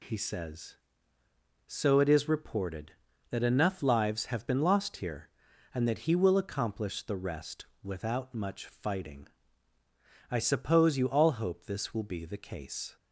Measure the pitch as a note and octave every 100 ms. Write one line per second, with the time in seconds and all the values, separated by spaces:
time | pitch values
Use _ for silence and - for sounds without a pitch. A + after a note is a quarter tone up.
0 | - G#2+ - F#2+ E2 D#2 - - _ _
1 | _ _ _ _ _ _ _ - C#3+ C#3
2 | C#3+ D3 D3 D#3 - A2 F#2 D#2 D2 _
3 | _ _ _ A#2+ A#2+ B2+ F3 F#3+ C3+ A#2
4 | G#2+ G#2+ - A#2 - B2+ D#3+ G3+ - -
5 | F2+ D2 - _ _ _ _ B2+ A#2+ A2
6 | - F3 F#3+ F#3+ F#3+ - A2+ - G#2 -
7 | - G2 F#2 D#2+ - - - _ G2 F#2
8 | A2 B2 C3 A2+ G2 F#2+ - _ G#2+ G2
9 | D#2 C#2+ C#2+ _ _ _ _ _ _ _
10 | _ - _ A#2+ - C3 C3+ E3 E3 C3+
11 | B2+ C#3 D#3+ A2+ G#2 E2+ - G2+ - A2+
12 | G#2 F2 E2 G#2 - E2+ C2+ - - _
13 | _